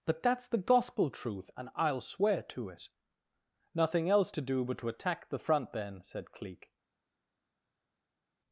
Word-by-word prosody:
But 160 0 -1
that's 245 0 +2
the 235 - +1
gospel 240 - +4
truth, 100 -6 -7
and 125 0 -9
I'll 150 -6 +1
swear 200 - +2
to 120 -6 -8
it!" 90 -2 -15 0.9
"Nothing 165 +1 +2
else 200 -2 +5
to 155 - -4
do 130 -1 0
but 125 +1 -3
to 115 - -8
attack 165 +10 -3
the - - -3
front 150 -7 +1
then," 100 -5 -6
said - - -9
Cleek. 95 -3 -12
155 Hz, 155 wpm, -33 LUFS, 115-190 Hz, 0.9 s, else